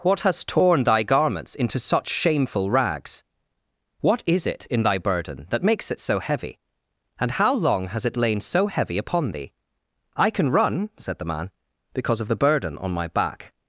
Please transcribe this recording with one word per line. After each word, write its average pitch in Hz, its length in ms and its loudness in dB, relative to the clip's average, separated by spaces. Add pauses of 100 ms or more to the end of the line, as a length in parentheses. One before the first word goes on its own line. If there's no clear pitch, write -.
What 190 180 2
has 185 220 2
torn 180 400 4
thy 113 200 4
garments 127 500 0
into 123 240 0
such - 320 0
shameful 127 640 0
rags? 104 520 -2 (760)
What 214 260 2
is 170 220 2
it - 180 -6
in 117 160 -2
thy 104 160 2
burden 85 520 -2
that 113 140 -2
makes 214 280 0
it - 100 -4
so 101 180 0
heavy? 131 400 -6 (600)
And 123 120 -2
how 208 220 2
long 120 360 0
has 101 180 -4
it 123 100 0
lain 113 240 0
so 196 280 0
heavy 113 300 -2
upon 147 340 -2
thee? 71 200 -8 (640)
'I 202 140 2
can 165 220 2
run,' 170 440 0
said - 220 -6
the 82 80 -8
man, 82 240 -4 (420)
'because 120 300 -2
of 107 80 -6
the 113 60 2
burden 117 420 0
on 95 140 -4
my 87 160 -2
back.' - 440 -4 (160)